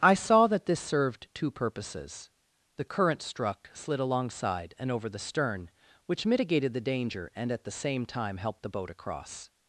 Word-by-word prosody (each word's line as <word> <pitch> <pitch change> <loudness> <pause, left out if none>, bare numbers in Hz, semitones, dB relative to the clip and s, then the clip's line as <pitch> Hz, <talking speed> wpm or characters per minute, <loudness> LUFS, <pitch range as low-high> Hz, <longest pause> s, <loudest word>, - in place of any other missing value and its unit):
I 185 +2 +11
saw 225 +3 +8
that 210 -3 +1
this 175 -2 +2
served 135 -7 0
two - - -2
purposes: - - -6 0.4
the - - -4
current - - +2
struck, - - -4
slid 145 -3 -3
alongside, 125 -10 -1
and 130 0 -2
over 115 -2 -2
the 100 -1 -9
stern, 100 - -2 0.4
which 175 +3 -1
mitigated 175 - +3
the 130 - -2
danger, 115 -8 -2
and 120 +4 -3
at 120 - -4
the 105 -2 -7
same 130 0 -1
time 105 -6 -4
helped 110 +2 -5
the 105 - -7
boat 95 -3 -5
across. 85 - -9
125 Hz, 180 wpm, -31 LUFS, 105-150 Hz, 0.4 s, I